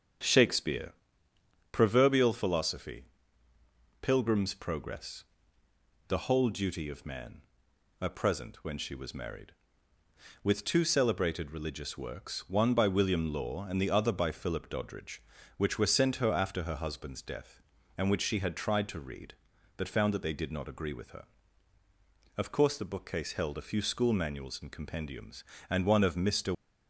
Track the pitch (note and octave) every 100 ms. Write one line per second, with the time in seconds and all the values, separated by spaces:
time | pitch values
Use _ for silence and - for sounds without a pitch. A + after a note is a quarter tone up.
0 | _ _ - C3+ A#2 - - B1 - -
1 | _ _ _ _ _ _ _ - A2 A#2
2 | C3+ C3+ A#2+ G#2+ G2 E2+ D#2 - - A1+
3 | - _ _ _ _ _ _ _ _ _
4 | - C3 A2+ G#2+ F#2+ - - D#2 - -
5 | - - - _ _ _ _ _ _ _
6 | _ F#2 - C3 B2 F#2 F#2+ E2+ D2 C#2
7 | C#2+ C2 A#1 - _ _ _ _ _ _
8 | F#2 - G#2+ E2+ A#1+ - E2 D2 - C2+
9 | C2 C#2 A#1 G#1 G1+ _ _ _ _ _
10 | _ _ - - G2+ G2+ - E3+ E3 C#3+
11 | B2 G2 F2 D#2+ D2 D#2 D#2 D2 D2 -
12 | B1 D2+ - - - F#2+ A#2 A#2 G#2 F#2+
13 | F#2+ F2 D#2+ D2 A#1+ D2+ G2 F#2+ F#2+ G2+
14 | A2 F2+ E2+ - F2+ D#2+ - C#2 A#1 G#1
15 | - - _ - - - G2 - G#2 -
16 | C3+ B2+ A#2+ F2 F#2+ F#2 E2 D2 D#2 C#2+
17 | C#2+ C2 - C2 - - _ _ _ -
18 | F#2+ G2+ - G#2+ F#2 E2 - G#2 G2+ E2+
19 | C2+ G1+ - - _ _ _ - F#2 G#2+
20 | G#2 G2+ D#2+ D2+ D#2 D2+ C2+ C2 D#2 B1+
21 | A1 - - _ _ _ _ _ _ _
22 | _ _ _ - G2 - D3 - F2+ F#2+
23 | - E2+ D#2 - D#2+ D2 - G#2+ - -
24 | A#2+ G#2 D#2 C#2+ C2+ - C#2+ - D2 E2
25 | D2+ B1 G#1+ - - - - F#2 F#2 G#2+
26 | F#2+ E2 F#2+ - - F2+ _ _